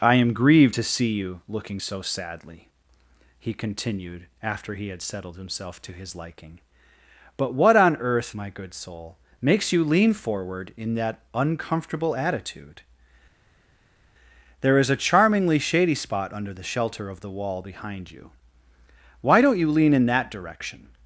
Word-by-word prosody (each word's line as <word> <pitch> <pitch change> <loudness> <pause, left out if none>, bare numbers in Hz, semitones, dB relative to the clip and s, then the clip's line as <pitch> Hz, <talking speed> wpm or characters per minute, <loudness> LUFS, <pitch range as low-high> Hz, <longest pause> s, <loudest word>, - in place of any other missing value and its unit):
I 120 +1 +7
am 120 -2 +4
grieved 135 +1 +6
to 115 - -2
see 120 -1 0
you 95 -4 -6
looking 105 -2 -8
so 95 0 -7
sadly," 85 -2 -9 0.7
he 115 - -7
continued, 100 -5 -8
after 105 -1 -6
he 100 0 -9
had 90 -3 -12
settled 90 -1 -9
himself 95 -1 -10
to 95 - -14
his 90 0 -13
liking," 85 0 -17 0.8
but 135 -2 -2
what 215 - +7
on 180 -6 +6
earth, 120 -3 -3
my 100 -1 -10
good 95 -1 -15
soul, 85 -2 -14 0.2
makes 180 - +2
you 170 -2 +2
lean 190 +9 +4
forward 95 - -7
in 115 0 -5
that 110 -1 -4
uncomfortable 160 +4 -3
attitude? 70 +1 -6 1.8
There 135 +1 +5
is 135 0 +2
a 140 - +3
charmingly 180 -3 +4
shady 165 +2 +2
spot 100 -7 -5
under 105 -1 -9
the 95 0 -15
shelter 115 -3 -5
of 95 - -14
the 105 - -13
wall 95 -1 -7
behind 95 -1 -13
you. 80 - -22 0.9
Why 225 - +6
don't 260 -7 +4
you 160 -2 +1
lean 155 -1 +4
in 125 -3 +4
that 125 0 0
direction 85 -6 -12
110 Hz, 155 wpm, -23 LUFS, 95-140 Hz, 1.8 s, I